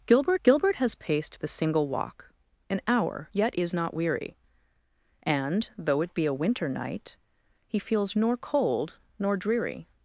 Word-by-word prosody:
Gilbert 320 +10 +5
gilbert 305 +10 +6
has 250 -3 +1
paced 150 -1 -3
the 155 - -4
single 155 -1 +1
walk 135 - -6 0.4
An 195 -1 -1
hour, 240 0 +1
yet 215 +4 +1
is 175 0 0
not 170 -1 -1
weary; 165 0 -2 0.9
And, 155 +9 0
though 150 -6 +1
it 175 +2 -3
be 165 - 0
a 145 - +1
winter 165 - 0
night - - -6 0.5
He 215 - -1
feels 205 -1 -1
nor 230 +3 +3
cold 255 - 0 0.2
nor 200 -1 +1
dreary. 220 +5 -2
200 Hz, 155 wpm, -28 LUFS, 160-235 Hz, 0.9 s, gilbert